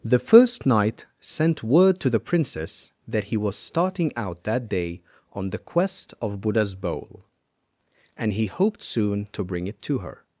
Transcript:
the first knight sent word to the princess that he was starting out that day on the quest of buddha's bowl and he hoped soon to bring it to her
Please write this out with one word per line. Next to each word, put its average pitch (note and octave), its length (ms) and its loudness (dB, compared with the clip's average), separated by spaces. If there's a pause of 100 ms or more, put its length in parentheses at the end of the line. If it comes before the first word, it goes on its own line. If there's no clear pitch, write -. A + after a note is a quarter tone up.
the A#2 140 4
first - 480 6
knight A2 400 2 (140)
sent - 440 -2
word F3+ 360 4
to C3 100 0
the A2+ 100 2
princess - 720 -4 (160)
that G#2+ 180 -2
he A2+ 120 -4
was G#2 180 -2
starting F3 640 -2
out G2 280 -8
that A#2 220 -2
day F2 360 -4 (300)
on F#2+ 180 -4
the G#2 80 -6
quest - 600 -4
of G2+ 220 -6
buddha's G#2 320 0
bowl E2 500 -8 (920)
and A2 160 -2
he G#2+ 140 -2
hoped - 340 -2
soon G#2 500 -2
to - 120 -6
bring F2+ 240 -4
it G2+ 160 -10
to C#3 160 -2
her F2+ 240 -12 (160)